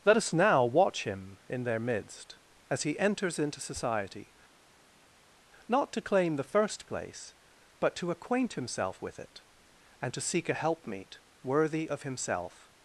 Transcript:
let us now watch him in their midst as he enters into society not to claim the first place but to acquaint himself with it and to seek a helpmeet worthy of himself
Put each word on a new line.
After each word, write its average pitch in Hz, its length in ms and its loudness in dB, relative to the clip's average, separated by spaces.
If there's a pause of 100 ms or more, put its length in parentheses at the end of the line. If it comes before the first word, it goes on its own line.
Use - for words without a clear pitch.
let 214 140 8
us - 160 2
now 170 320 6
watch 160 400 4
him 95 360 -6 (100)
in 127 140 -4
their 117 160 0
midst - 560 -4 (340)
as 139 140 -2
he 151 140 -2
enters 196 400 0
into 147 220 -2
society 110 720 -4 (1400)
not 254 240 0
to - 100 -4
claim 175 340 2
the 135 140 -4
first - 380 0
place - 480 -10 (440)
but 156 180 2
to 175 120 -4
acquaint 247 440 -2
himself 104 500 -4
with - 160 -10
it - 220 -16 (600)
and 131 120 -4
to 139 80 -8
seek - 280 -2
a 139 40 2
helpmeet 117 680 -4 (240)
worthy 156 440 0
of 143 140 -6
himself 107 680 -6 (140)